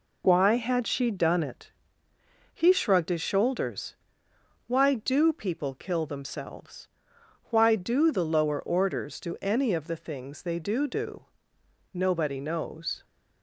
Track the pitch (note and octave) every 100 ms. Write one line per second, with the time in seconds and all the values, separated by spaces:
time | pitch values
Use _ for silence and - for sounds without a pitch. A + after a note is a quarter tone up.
0 | _ _ F#3+ F3+ G3 A#3+ A3+ B3 A#3+ -
1 | A#3+ F#3+ E3 F3 D3 - - _ _ _
2 | _ _ _ _ _ - E4+ F#4 - F#3
3 | E3+ E3+ - G3 A#3 B3 B2+ G2+ - _
4 | _ _ _ _ _ _ _ B3 C#4 B3+
5 | - C4 D#4+ D4+ G3 D#3+ C#3 C3 - E3+
6 | D3+ C#3 C3+ - C#3 D#2+ - - - _
7 | _ _ _ _ _ A3 A3+ A3 F3+ B3+
8 | D#4+ G#3 D#3+ D#3 D3+ D3 - F3 F#3+ C#3
9 | B2 - E3+ - F#3+ A#3 C4+ E3 D#3 E3
10 | - C#3 C3+ D3 F3 E3+ E3 A#3 C#4+ C#3+
11 | A#2 - _ _ _ _ _ _ _ F3
12 | F#3 E3 D3 C3+ D3 E3+ B2+ - E3 -
13 | _ _ _ _